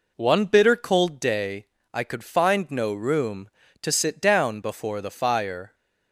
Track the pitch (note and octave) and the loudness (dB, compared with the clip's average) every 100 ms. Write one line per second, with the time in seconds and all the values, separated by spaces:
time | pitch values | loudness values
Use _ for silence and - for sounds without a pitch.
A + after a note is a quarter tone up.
0 | _ - A#2 F3 G3+ G#3 A3 A#3 - F#3 | _ -2 2 2 4 6 6 2 0 0
1 | F3+ C#3+ C3 G#2+ G2 G2 _ _ _ A#2 | 0 -2 -2 -2 -4 -8 _ _ _ -8
2 | B2 A#2+ - F3 F3 G3+ E3 C3 A2 G2+ | -8 -10 -2 0 2 2 -2 -4 -4 -2
3 | A#2 D#3 A#2 G2 G2 _ _ _ - - | -2 0 -2 -6 -14 _ _ _ -4 -2
4 | D#3+ - G3 G3+ C3 G#2+ G2+ - A2 G#2 | -2 0 2 2 2 -2 -8 -6 -6 -6
5 | F#2+ - B2 A#2+ G2+ F2+ F#2+ _ _ _ | -8 -4 0 0 -2 -8 -12 _ _ _
6 | _ | _